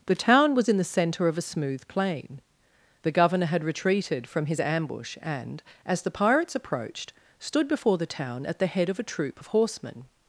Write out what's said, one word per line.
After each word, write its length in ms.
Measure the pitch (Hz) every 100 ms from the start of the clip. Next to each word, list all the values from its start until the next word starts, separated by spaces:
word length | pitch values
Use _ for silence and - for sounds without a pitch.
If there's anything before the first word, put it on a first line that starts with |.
| -
The 80 |
town 400 | 185 - 254 302
was 120 | 254 233
in 100 | 202
the 60 |
centre 440 | 175 - 165 160 170
of 100 | 156
a 40 |
smooth 460 | - 165 143 135 -
plain. 540 | 190 190 147 - 143 _ _ _ _ _ _
The 100 | 160
governor 340 | 160 170 180 170
had 180 | 175
retreated 640 | 156 156 190 196 - 135 120
from 180 | 165 151
his 160 | 156
ambush, 580 | 147 160 156 117 117 -
and, 400 | 160 139 117 143 - - -
as 160 | 180
the 80 | 180
pirates 460 | - 208 277 339 262
approached, 580 | - 131 110 - - _ _ _
stood 280 | - 294 294
before 300 | 302 233 180
the 80 | 165
town 400 | - 131 120 147
at 140 | 170
the 60 | 185
head 240 | 196 175
of 80 | 190
a 60 |
troop 380 | 226 - 139 -
of 80 | -
horsemen. 580 | 220 226 - 117 117 131 _